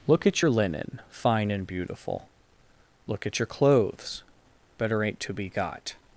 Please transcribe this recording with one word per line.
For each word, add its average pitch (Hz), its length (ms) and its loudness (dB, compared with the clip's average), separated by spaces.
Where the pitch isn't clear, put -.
Look 156 180 4
at - 160 4
your 165 100 2
linen; 107 600 0
fine 110 400 0
and 98 160 -2
beautiful! 90 600 -6
Look - 180 -6
at - 140 -4
your 113 80 0
clothes; 123 720 2
better 110 260 0
ain't 101 180 -4
to 101 120 -8
be 95 160 -8
got! - 440 -6